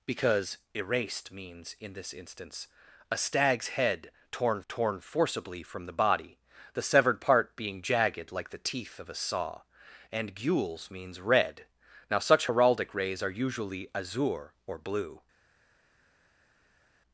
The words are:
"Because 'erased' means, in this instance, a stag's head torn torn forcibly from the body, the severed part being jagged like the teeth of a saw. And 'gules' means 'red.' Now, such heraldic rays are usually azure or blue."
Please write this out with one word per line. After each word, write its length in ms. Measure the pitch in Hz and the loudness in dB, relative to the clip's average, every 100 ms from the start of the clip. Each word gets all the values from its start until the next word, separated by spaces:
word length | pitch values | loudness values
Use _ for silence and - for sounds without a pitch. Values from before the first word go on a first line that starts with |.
"Because 520 | - 123 123 104 92 - _ | -6 0 2 2 0 -12 _
'erased' 580 | 110 95 123 107 - - | -10 -2 -2 -2 -8 -12
means, 440 | 95 92 87 82 - | -12 -12 -14 -16 -14
in 140 | 104 | -12
this 200 | 95 92 | -10 -12
instance, 540 | 76 87 - 87 - - _ - - _ | -12 -14 -14 -12 -12 -16 _ -20 -20 _
a 60 | - | -4
stag's 520 | - 139 139 123 - | -2 2 2 2 -2
head 420 | - 123 87 - _ _ | 0 0 0 -8 _ _
torn 300 | - 120 104 - | -2 0 0 -4
torn 320 | - 113 95 | 0 0 0
forcibly 640 | - 151 156 113 95 87 | -4 0 0 0 -6 -10
from 240 | - 101 90 | -10 -10 -6
the 60 | |
body, 460 | 85 107 87 78 - _ - - | 2 4 4 0 -20 _ -20 -8
the 80 | - | -6
severed 380 | - 143 123 107 | 6 6 6 2
part 360 | - 123 110 - | 6 6 4 -6
being 260 | 107 95 | -6 -6
jagged 480 | 87 120 110 90 82 | 0 2 2 0 -6
like 200 | 92 85 | -8 -6
the 80 | 95 | -8
teeth 420 | - 131 101 - | -6 -6 -10 -14
of 80 | 82 | -12
a 60 | |
saw. 480 | 78 - 98 80 82 _ _ - - - | -8 -4 -2 -2 -8 _ _ -20 -20 -8
And 220 | 113 107 | -6 -6
'gules' 560 | 98 131 175 92 82 - | -4 0 2 0 -6 -10
means 300 | 95 92 87 | -12 -12 -8
'red.' 460 | 95 123 80 - - _ _ - _ | 6 6 6 -4 -20 _ _ -20 _
Now, 80 | 104 | -2
such 280 | - 156 | 6 6
heraldic 500 | - 117 123 113 95 | 6 4 6 4 -2
rays 280 | 101 95 92 | -2 -2 -2
are 80 | 98 | -4
usually 600 | 95 131 120 101 95 95 | -2 -2 -2 -6 -6 -8
azure 600 | 101 92 110 139 82 73 _ - | -8 -6 -2 0 -2 -8 _ -12
or 120 | 82 | -8
blue." 440 | 85 104 85 - _ _ _ _ _ _ _ _ _ _ _ _ _ _ _ _ _ _ _ | -2 -2 -2 -10 _ _ _ _ _ _ _ _ _ _ _ _ _ _ _ _ _ _ _